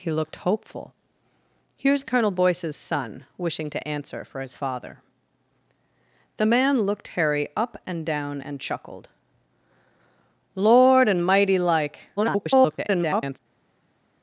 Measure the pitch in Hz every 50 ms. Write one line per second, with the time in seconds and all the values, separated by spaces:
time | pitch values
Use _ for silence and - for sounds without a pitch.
0 | - 170 156 156 156 _ - - - 180 208 208 - - - - - - _ _
1 | _ _ _ _ _ _ _ _ _ _ _ _ _ _ _ _ - 269 285 277
2 | 277 - 247 247 226 208 180 180 180 180 175 - - 160 147 - - - 165 147
3 | 127 113 92 - - _ _ - 175 165 - - 156 151 - - - 151 151 147
4 | 143 - - 120 - _ - 135 135 127 - - 143 131 127 123 - - - -
5 | _ _ _ _ _ _ _ _ _ _ _ _ _ _ _ _ _ _ _ _
6 | _ _ _ _ _ _ _ - 214 214 226 247 262 277 285 247 202 190 208 -
7 | _ - - 190 165 151 147 147 147 - _ 196 233 - - - _ - 175 165
8 | 156 160 151 147 143 143 143 143 - 143 143 139 - - - - - - 123 92
9 | 85 - _ _ _ _ _ _ _ _ _ _ _ _ _ _ _ _ _ _
10 | _ _ _ _ _ _ _ _ _ _ _ 185 196 214 233 247 254 262 262 262
11 | 262 220 190 175 175 180 190 202 202 190 190 180 180 175 165 160 151 147 - -
12 | - _ _ 202 214 226 143 - - 160 269 262 262 156 - - 180 - 196 175
13 | 175 156 160 214 - 139 135 - _ _ _ _ _ _ _ _ _ _ _ _
14 | _ _ _ _